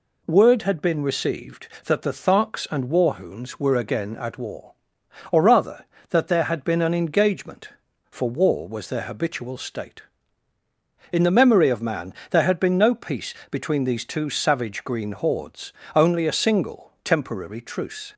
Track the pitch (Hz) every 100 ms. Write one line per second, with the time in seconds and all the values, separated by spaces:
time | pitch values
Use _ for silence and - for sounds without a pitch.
0 | _ _ - 170 233 247 196 170 175 156
1 | 139 - 151 - - - - - - 151
2 | 147 - - 196 220 - - 147 127 165
3 | 170 101 90 101 123 - 139 127 107 123
4 | 101 113 117 - 113 85 - _ _ _
5 | _ - - 165 180 233 101 - - _
6 | _ 170 160 175 156 165 - 170 165 170
7 | 170 196 214 185 - - - - _ _
8 | _ - 120 127 185 76 87 107 - 123
9 | 92 110 165 - 120 131 - - 107 -
10 | - _ _ _ _ _ _ _ _ _
11 | _ 170 175 196 262 208 147 117 113 98
12 | 90 - - 170 147 180 180 185 220 247
13 | - 123 - - - 135 - 147 131 117
14 | - 156 151 - - 139 113 - - 117
15 | 107 98 160 107 73 - - _ - 156
16 | 170 170 160 - 220 208 95 - - _
17 | - 160 - 101 85 113 - - 117 -
18 | -